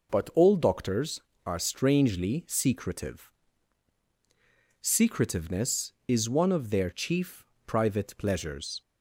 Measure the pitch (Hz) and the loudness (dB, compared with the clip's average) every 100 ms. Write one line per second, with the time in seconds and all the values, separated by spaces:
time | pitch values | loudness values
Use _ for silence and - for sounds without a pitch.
0 | _ 101 - - 185 202 110 92 - 98 | _ -4 0 6 6 6 2 0 -2 -4
1 | 156 - _ _ - 87 - - 131 143 | -4 -10 _ _ -8 -4 -6 0 2 4
2 | 135 90 92 147 - - 139 120 - 87 | 4 2 -2 -2 -4 -2 0 -2 -6 -8
3 | 67 60 - _ _ _ _ _ _ _ | -10 -12 -20 _ _ _ _ _ _ _
4 | _ _ _ _ _ _ _ _ - - | _ _ _ _ _ _ _ _ -4 2
5 | 226 - 113 95 82 90 123 - - _ | 2 2 -2 -2 -4 -4 -2 -4 -8 _
6 | - 120 113 139 185 180 113 101 90 - | 0 0 2 0 2 0 0 0 0 -4
7 | - 175 180 - _ _ - 110 110 101 | -4 -2 -4 -12 _ _ -4 0 0 0
8 | 98 - 101 92 78 71 - - _ _ | -6 -6 -2 -2 -4 -10 -10 -12 _ _